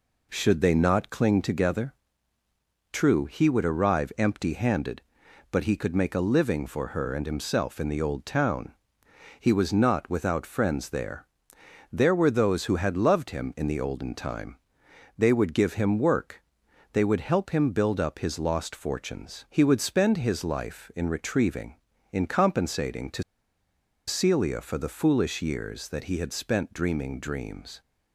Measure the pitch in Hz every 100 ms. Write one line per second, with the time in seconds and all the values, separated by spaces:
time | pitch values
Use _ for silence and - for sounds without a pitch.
0 | _ _ _ - - 82 90 82 87 98
1 | - - 113 101 90 90 90 87 135 _
2 | _ _ _ _ _ _ _ _ _ -
3 | 151 85 71 - 156 123 85 80 101 85
4 | 73 - 107 - 87 76 120 92 67 62
5 | _ _ _ - _ 92 82 98 92 90
6 | 90 92 92 139 135 78 69 76 65 80
7 | 64 69 76 76 - 127 71 - 76 73
8 | 78 71 - 139 139 67 - _ _ _
9 | _ _ - - 123 101 87 101 123 98
10 | - 87 98 82 - - 104 71 - 69
11 | 53 60 - _ _ _ - - _ 92
12 | 147 185 156 117 107 90 - 90 98 90
13 | 123 190 - 71 64 - 76 76 67 65
14 | 65 57 67 57 53 - _ _ _ -
15 | - - 110 120 95 78 101 - 101 104
16 | 156 95 - - _ _ _ _ _ 107
17 | 104 104 - 180 190 160 143 98 104 98
18 | 80 - 90 80 80 82 - - 76 65
19 | - 50 53 - - - 143 135 - 185
20 | 208 196 120 87 85 69 58 - - -
21 | 85 80 - 139 104 64 57 - _ _
22 | _ 98 90 - 190 139 87 - 67 58
23 | 67 - - _ _ _ _ _ _ _
24 | - - 185 170 85 58 - 76 76 -
25 | 156 135 82 - 82 65 53 55 - 73
26 | - 87 80 - - 110 80 - 87 78
27 | 67 67 69 71 55 50 - - _ _
28 | _